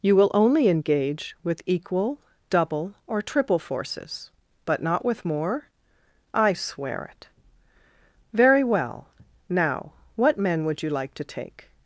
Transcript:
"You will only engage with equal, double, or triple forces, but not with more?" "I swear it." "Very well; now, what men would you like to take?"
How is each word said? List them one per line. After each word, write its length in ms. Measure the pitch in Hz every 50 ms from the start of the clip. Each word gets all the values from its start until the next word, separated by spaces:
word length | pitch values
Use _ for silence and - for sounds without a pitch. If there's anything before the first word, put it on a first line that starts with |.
"You 140 | - 196 202
will 160 | 190 202 - -
only 340 | 208 214 240 277 320 277
engage 680 | 196 170 160 151 - 147 143 135 139 147 156 - - - _ -
with 180 | 170 165 - -
equal, 540 | - 180 170 180 - 185 185 196 233 294 _ _ _ _ _ _ _
double, 460 | - 175 165 - 156 151 165 196 208 _ _
or 140 | - 226 208
triple 380 | - - - 285 262 - 185 160
forces, 720 | - - 135 123 - - - - - - - - - - _ _ _ _ _ _ _
but 160 | - 156 -
not 240 | - 165 170 185 -
with 200 | 240 226 - -
more?" 420 | 175 156 147 156 175 226 294 - _ _ _ _ _ _ _ _ _ _ _ _ _ -
"I 200 | 226 220 208 180
swear 560 | - - - - - 139 131 - - - -
it." 160 | - _ - _ _ _ _ _ _ _ _ _ _ _ _ _ _ _ _ _ _ _ _ _ -
"Very 300 | 214 247 262 269 277 269
well; 440 | 240 220 175 131 117 - - - _ _ _ - _ _ _ _ _
now, 440 | 180 180 165 147 127 - - - _ _ _ _ _
what 220 | - 233 302 -
men 280 | - 196 185 170 160 156
would 180 | 156 151 - -
you 60 | 156
like 240 | 151 135 135 139 _
to 80 | - 147
take?" 460 | - - 131 - - _ - - _ _ _ _